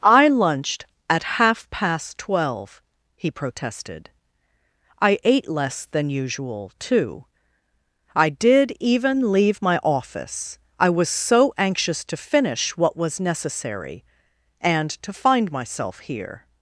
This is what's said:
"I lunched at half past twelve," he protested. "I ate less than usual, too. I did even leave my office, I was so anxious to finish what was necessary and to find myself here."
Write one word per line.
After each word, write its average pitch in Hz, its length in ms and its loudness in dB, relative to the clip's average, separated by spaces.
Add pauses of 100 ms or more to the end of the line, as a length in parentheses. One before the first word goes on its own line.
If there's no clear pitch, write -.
"I 254 240 8
lunched 175 580 0 (240)
at 165 140 0
half - 480 0
past - 480 -6
twelve," 139 640 -4 (340)
he 156 160 -4
protested. 110 760 -10 (920)
"I 202 220 2
ate 262 260 2
less 147 360 -4
than 147 240 -2
usual, 127 720 -6
too. 160 460 -2 (920)
I 156 140 4
did 247 500 4
even 247 520 0
leave 202 300 2
my 180 220 2
office, - 760 -4 (220)
I 180 100 4
was 170 200 2
so 247 480 2
anxious 190 480 -2
to - 120 -8
finish - 600 -2
what 170 200 2
was 165 220 -4
necessary 113 840 -6 (560)
and 160 300 0 (120)
to 196 120 -12
find 233 380 0
myself 123 480 -8
here." 104 480 -10 (140)